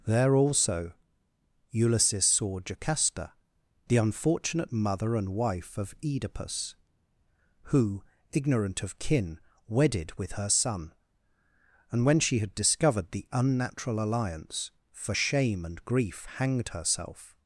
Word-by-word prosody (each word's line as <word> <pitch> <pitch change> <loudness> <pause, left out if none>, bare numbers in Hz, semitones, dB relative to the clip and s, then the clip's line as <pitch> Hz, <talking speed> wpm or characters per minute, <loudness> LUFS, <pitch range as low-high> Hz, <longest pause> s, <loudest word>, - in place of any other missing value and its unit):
There 125 +5 +4
also 135 -12 +3 0.8
Ulysses 110 -4 +4
saw 95 -2 +4
Jocasta, 145 - -1 0.5
the 120 - +4
unfortunate 155 +9 0
mother 110 0 -1
and 100 -4 -2
wife 95 -3 -4
of 100 -2 -6
Oedipus; 135 - -5 0.9
who, 105 -8 +1 0.3
ignorant 125 - 0
of 95 -3 -8
kin, 95 - -1 0.3
wedded 115 - 0
with 100 -3 -7
her 100 -1 -6
son, 85 -5 +2 1.0
and 120 +2 +1
when 150 +3 +6
she 125 -5 +3
had 105 -3 -6
discovered 105 - +3
the 100 - -8
unnatural 125 -3 -1
alliance, 105 -8 -4 0.2
for 60 - -6
shame 115 -11 +1
and 85 0 -12
grief 120 -6 -2
hanged 130 -3 -1
herself. - - -3
110 Hz, 115 wpm, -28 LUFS, 100-130 Hz, 1.0 s, when